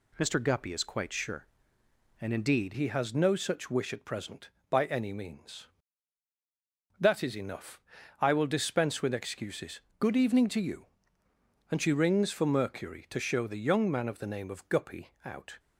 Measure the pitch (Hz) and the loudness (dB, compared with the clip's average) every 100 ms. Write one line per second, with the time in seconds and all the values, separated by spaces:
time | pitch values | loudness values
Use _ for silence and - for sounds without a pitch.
0 | _ - 151 143 123 123 90 85 - 110 | _ -4 0 2 0 0 -2 -6 -4 -4
1 | 87 - - 78 _ _ _ _ _ _ | -4 -6 -6 -8 _ _ _ _ _ _
2 | _ _ 113 113 110 135 95 113 139 131 | _ _ -2 0 2 2 0 -2 -2 -2
3 | 117 127 180 196 - 170 - 123 - - | -2 2 4 2 -2 -4 -2 -4 -2 -10
4 | - 107 - - - _ _ 135 147 135 | -8 -8 -8 -16 -20 _ _ 2 2 -2
5 | 104 101 92 71 - - - _ _ _ | -4 -6 -10 -14 -16 -18 -18 _ _ _
6 | _ _ _ _ _ _ _ _ _ _ | _ _ _ _ _ _ _ _ _ _
7 | 190 208 143 107 98 87 - - _ - | 2 4 -4 -4 -8 -10 -12 -20 _ -20
8 | - _ 139 151 147 156 - - 156 - | -20 _ 4 4 2 0 0 2 2 0
9 | 135 120 - - 107 - 82 - _ _ | -2 -2 -6 -8 -10 -10 -12 -14 _ _
10 | 220 240 254 247 226 226 170 - - _ | 2 4 4 4 4 2 -2 -6 -12 _
11 | _ _ _ _ _ _ _ 156 165 143 | _ _ _ _ _ _ _ 0 2 4
12 | 165 196 202 - 151 139 123 - 85 80 | 4 4 2 2 2 4 2 -4 -12 -12
13 | - 123 - 127 117 104 120 202 208 131 | -8 -6 0 0 -2 -4 2 2 2 0
14 | 117 104 107 104 95 95 _ 160 - 87 | -2 -4 -6 -6 -6 -10 _ 0 0 -16
15 | - _ 131 73 - - _ | -16 _ -12 -12 -14 -20 _